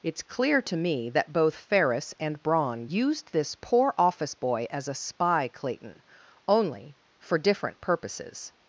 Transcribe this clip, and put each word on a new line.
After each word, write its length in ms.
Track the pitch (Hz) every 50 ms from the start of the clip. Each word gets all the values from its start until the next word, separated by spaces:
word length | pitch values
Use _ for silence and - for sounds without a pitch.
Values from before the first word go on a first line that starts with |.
| -
"It's 200 | 165 156 - -
clear 380 | _ - - 254 285 294 269 -
to 120 | - 180
me 340 | 165 170 180 156 127 117 120
that 200 | 123 151 - -
both 240 | 151 170 160 160 -
Ferris 580 | - - _ 208 196 165 131 117 127 - - - _
and 220 | 156 151 151 143
Braun 460 | _ 156 160 160 147 127 117 117 117
used 460 | 123 160 208 254 277 311 - - -
this 220 | - 160 147 - -
poor 400 | _ - - 247 240 262 277 - -
office 360 | 175 180 180 - 156 135 -
boy 320 | _ 135 127 123 113 120 -
as 180 | - 143 135 143
a 60 | 135
spy 540 | - - - - _ 175 175 175 156 135 120
Clayton; 540 | - - - 131 113 - - 110 82 - _ _ - - - - _ _ _ -
only, 480 | 202 226 214 165 120 101 120 147 143 _ _ _ _ _
for 200 | - - 180 160
different 420 | 143 202 202 - - 117 - _
purposes. 720 | - - 175 165 - 98 - - - - - - - - _ _ _